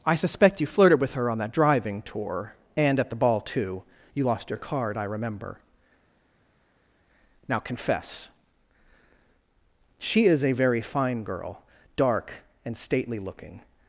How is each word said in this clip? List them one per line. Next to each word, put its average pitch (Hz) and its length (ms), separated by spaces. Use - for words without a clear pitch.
"I 165 100
suspect 190 460
you 151 60
flirted 175 340
with 135 140
her 120 160
on 113 80
that 110 140
driving 117 500
tour, 95 520
and 143 220
at 127 120
the 120 60
ball 117 260
too, 95 420
you 139 100
lost 120 280
your 113 80
card, 117 380
I 107 80
remember. 101 560
Now 120 100
confess!" - 720
"She - 280
is 151 180
a 135 80
very 123 300
fine 127 420
girl, 90 400
dark, 123 480
and 117 140
stately 120 400
looking. 92 440